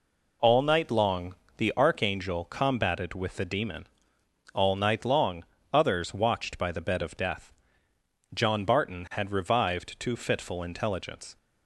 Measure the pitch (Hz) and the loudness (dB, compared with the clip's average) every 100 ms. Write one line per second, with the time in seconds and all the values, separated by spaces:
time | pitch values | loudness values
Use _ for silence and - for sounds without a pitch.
0 | _ _ _ _ 117 120 147 156 160 113 | _ _ _ _ 4 6 4 0 2 2
1 | 101 92 90 - _ - 110 - 147 - | 2 0 -6 -14 _ -2 0 4 2 4
2 | 104 98 92 85 87 - 135 123 98 87 | -2 -2 -4 -4 -6 -2 0 2 0 0
3 | 101 92 92 - 92 101 110 80 82 _ | -6 -6 -6 -4 -4 -4 -4 -8 -16 _
4 | _ _ _ _ - 101 98 95 104 110 | _ _ _ _ -8 2 2 4 2 0
5 | 120 143 113 87 - _ _ 143 156 90 | 2 2 2 -2 -14 _ _ 2 4 0
6 | 85 101 113 104 - - 90 82 80 90 | -2 0 2 2 -4 -4 -4 -2 -2 -2
7 | 85 - 92 80 - _ _ _ _ _ | -2 -4 -4 -4 -12 _ _ _ _ _
8 | _ _ _ - 110 107 95 131 - 90 | _ _ _ 0 0 2 2 2 2 -8
9 | 87 - 98 98 90 120 95 90 - - | -8 -6 -2 -4 2 2 2 -2 -6 -8
10 | - 120 - 113 - 90 87 87 110 90 | -6 -4 -2 -2 -2 -6 -6 -4 -4 -4
11 | - - - - _ _ | -6 -14 -18 -20 _ _